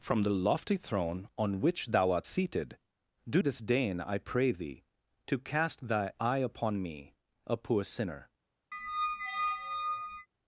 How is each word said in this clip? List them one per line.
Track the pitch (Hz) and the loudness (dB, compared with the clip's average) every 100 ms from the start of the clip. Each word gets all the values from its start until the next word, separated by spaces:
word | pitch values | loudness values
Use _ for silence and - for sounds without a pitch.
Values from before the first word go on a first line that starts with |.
From | - 117 | 2 2
the | 101 | 4
lofty | 98 95 151 - 196 | 2 2 2 0 -4
throne | - 101 85 90 98 - | 0 0 0 -4 -8 -2
on | 104 98 | 0 2
which | 143 - - | 0 0 2
thou | 110 92 | 4 6
art | 87 | 4
seated, | - - 190 92 67 - _ _ _ _ - | 2 0 0 -2 -4 -10 _ _ _ _ 0
do | 147 | 2
disdain, | 151 117 107 123 117 87 | 2 -2 0 2 2 -2
I | 82 101 | -2 -4
pray | - 123 131 | 0 2 2
thee, | 90 78 65 _ _ _ _ - | 0 -6 -10 _ _ _ _ -2
to | 131 | -2
cast | 131 151 160 - 120 | 0 0 0 -4 0
thy | 107 98 - | 0 0 0
eye | 117 135 | 0 2
upon | 123 - 110 101 | 0 -2 -2 -2
me, | 90 73 71 _ _ _ - | -4 -8 -14 _ _ _ -4
a | 117 | -4
poor | - 110 | 2 2
sinner. | 98 - 98 71 - _ _ _ _ 1077 1077 1077 1077 1077 1077 1077 1077 1077 1077 1077 1077 1077 1077 1077 - _ | 2 -2 -2 -4 -14 _ _ _ _ -12 -4 0 0 -2 -6 -2 -2 -2 -6 -4 -4 -6 -8 -14 -18 _